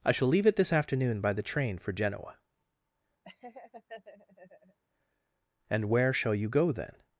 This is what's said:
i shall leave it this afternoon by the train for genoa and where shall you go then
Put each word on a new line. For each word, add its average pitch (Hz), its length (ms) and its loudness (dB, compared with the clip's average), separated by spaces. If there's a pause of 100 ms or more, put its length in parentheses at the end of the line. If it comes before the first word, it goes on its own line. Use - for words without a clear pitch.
i 131 80 2
shall 127 160 2
leave 190 200 4
it 214 80 4
this 185 180 2
afternoon 131 480 0
by 104 120 2
the 101 100 -4
train 120 340 -4
for - 140 -6
genoa 98 480 -4 (3250)
and 107 220 -2
where 127 240 2
shall 110 200 0
you 104 140 -2
go 147 240 2
then - 300 -8 (180)